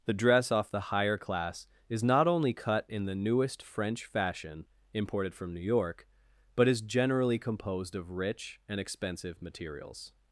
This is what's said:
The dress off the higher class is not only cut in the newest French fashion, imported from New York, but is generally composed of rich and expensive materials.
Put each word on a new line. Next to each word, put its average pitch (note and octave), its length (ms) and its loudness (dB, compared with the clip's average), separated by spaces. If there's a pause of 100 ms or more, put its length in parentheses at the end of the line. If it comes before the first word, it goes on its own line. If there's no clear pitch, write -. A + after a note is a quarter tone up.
The A2+ 80 0
dress B2 380 6
off G#2+ 200 2
the G#2 80 -2
higher G2+ 380 2
class E2+ 500 -4 (200)
is A2+ 140 -2
not C3 260 6
only D#3+ 260 2
cut A2 360 0
in G#2 180 -4
the F#2+ 100 -4
newest A#2+ 460 0
French A2 440 -4
fashion, E2 600 -4 (280)
imported G2 400 -2
from F2 200 -8
New E2+ 60 -8
York, F#2+ 460 0 (500)
but B2 120 6
is B2 140 2
generally B2 560 2
composed G2 580 -4
of F2+ 160 -8
rich F#2 560 -4
and G2+ 120 -4
expensive F2+ 600 -6
materials. D#2+ 720 -12 (200)